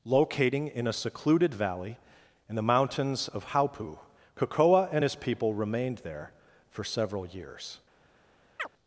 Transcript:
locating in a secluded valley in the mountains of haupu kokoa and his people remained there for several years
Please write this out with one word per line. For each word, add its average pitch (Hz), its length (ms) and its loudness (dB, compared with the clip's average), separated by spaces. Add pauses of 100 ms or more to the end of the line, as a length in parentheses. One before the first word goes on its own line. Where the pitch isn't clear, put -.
locating 135 640 2
in 120 200 -4
a 110 60 0
secluded 160 600 2
valley 98 440 -4 (520)
in 110 60 -8
the 113 80 0
mountains 131 640 2
of - 220 -10
haupu 139 520 -2 (380)
kokoa 180 560 4
and 147 120 0
his 139 140 0
people 110 380 -2
remained 110 440 -4
there 78 340 -12 (380)
for 104 140 -10
several 101 420 -4
years 82 540 -16 (1080)